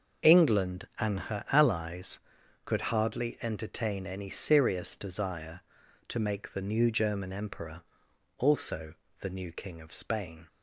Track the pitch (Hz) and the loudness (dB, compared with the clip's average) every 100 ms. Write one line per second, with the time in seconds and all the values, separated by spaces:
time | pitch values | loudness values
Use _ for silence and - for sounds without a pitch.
0 | _ _ 156 180 151 104 92 92 - - | _ _ 8 8 8 4 2 -4 -10 -4
1 | 110 95 - 104 - 143 143 85 82 87 | -2 -2 -4 -6 2 4 4 2 -4 -8
2 | - - _ _ _ _ - 107 - 113 | -10 -12 _ _ _ _ -4 -4 0 0
3 | 110 117 120 - 117 107 107 - 110 98 | 0 -2 -6 -4 -6 -4 -6 -4 -2 -2
4 | 92 95 98 - - 151 120 90 90 - | -6 -6 -4 -2 4 4 4 0 -4 -8
5 | 98 90 98 87 80 90 _ _ _ _ | -8 -4 -4 -4 -8 -12 _ _ _ _
6 | - 117 107 101 - 98 98 110 120 113 | -6 -2 0 -2 -4 -4 -2 2 2 4
7 | 107 101 95 95 104 - 80 80 _ _ | 0 0 -4 -4 -6 -6 -8 -10 _ _
8 | _ _ _ _ 135 147 - 80 80 - | _ _ _ _ 2 2 0 -4 -8 -14
9 | _ _ 98 95 90 - 98 82 80 - | _ _ -6 -6 -6 -8 -10 -12 -8 -8
10 | - 110 85 80 80 _ | -4 -6 -6 -14 -20 _